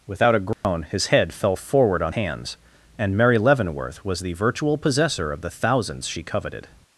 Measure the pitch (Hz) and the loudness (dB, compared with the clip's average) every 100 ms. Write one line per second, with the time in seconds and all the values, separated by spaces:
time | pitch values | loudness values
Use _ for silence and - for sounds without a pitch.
0 | - 95 120 113 92 113 101 85 80 98 | -12 2 4 4 0 -2 -2 -2 -2 -4
1 | - 139 87 - 104 92 - 143 117 87 | 2 2 2 0 0 0 0 4 4 2
2 | 82 117 92 62 62 - _ _ _ - | 0 -2 -4 -6 -10 -14 _ _ _ -4
3 | 101 98 120 117 117 135 92 71 64 78 | 0 4 4 6 4 4 2 -4 -8 -8
4 | 98 87 92 85 110 - 151 151 156 131 | -6 -4 -4 0 0 0 -2 0 0 0
5 | 165 - 78 76 87 - 113 127 101 65 | 0 -2 -4 -4 -8 -2 0 0 -2 -8
6 | - 87 82 104 85 52 - - _ | -8 -10 -6 -6 -6 -12 -16 -20 _